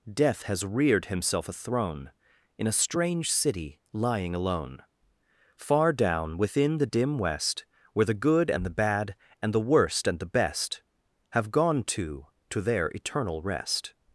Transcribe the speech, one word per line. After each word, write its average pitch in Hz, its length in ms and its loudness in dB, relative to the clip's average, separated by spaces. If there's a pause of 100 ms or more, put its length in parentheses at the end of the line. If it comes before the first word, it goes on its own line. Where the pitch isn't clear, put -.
(100)
Death 131 320 2
has 98 220 -4
reared 107 400 2
himself 90 420 -2
a 98 60 -10
throne 87 580 -4 (460)
In 107 80 -2
a 110 140 2
strange 170 520 0
city 85 500 -2 (120)
lying 107 400 0
alone 87 480 -2 (760)
Far 156 340 4
down 85 460 0
within 143 400 2
the 147 80 2
dim 131 340 0
West, 82 480 -2 (280)
Where 107 120 4
the 113 80 0
good 160 340 4
and 87 160 0
the 92 60 -2
bad 104 460 0 (260)
and 107 100 0
the 110 80 2
worst 113 460 2
and 90 140 0
the 90 60 -6
best - 580 -2 (480)
Have 110 180 0
gone 151 340 2
to 76 420 -6 (240)
to 110 100 -2
their 95 280 0
eternal 98 540 -4
rest. - 520 -4 (200)